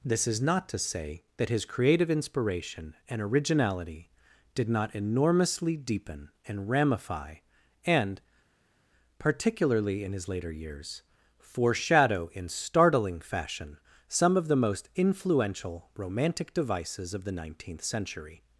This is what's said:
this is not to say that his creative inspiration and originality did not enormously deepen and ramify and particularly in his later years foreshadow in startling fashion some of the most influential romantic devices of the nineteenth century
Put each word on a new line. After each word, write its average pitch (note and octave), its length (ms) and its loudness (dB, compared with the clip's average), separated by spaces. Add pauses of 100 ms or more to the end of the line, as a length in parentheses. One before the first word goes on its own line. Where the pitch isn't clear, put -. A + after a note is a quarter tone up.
this A2+ 240 0
is A2+ 140 -2
not F3 280 0
to G2+ 100 -4
say D#2 420 -6 (160)
that A2+ 120 -2
his A2 160 -2
creative D#3+ 440 4
inspiration G2+ 880 -4 (120)
and A2+ 140 -6
originality G#2 880 0 (460)
did A#2 120 0
not A2 280 0
enormously D#3+ 800 2
deepen G2 520 -6 (180)
and G2 200 -6
ramify G#2 680 0 (500)
and A2 340 2 (960)
particularly B2+ 880 0
in F#2+ 80 -6
his F#2+ 160 -8
later F2+ 240 -4
years D#2 520 -12 (360)
foreshadow A#2+ 920 4
in F2 160 -10
startling B2 720 4
fashion D#2+ 560 -8 (320)
some F3+ 260 4
of E3+ 140 0
the D3+ 80 6
most G#2+ 400 2
influential C3 1000 0
romantic A2+ 580 -2
devices F#2+ 600 -4
of G2 100 -6
the G2+ 80 -6
nineteenth D#2+ 520 -10
century E2+ 600 -8 (160)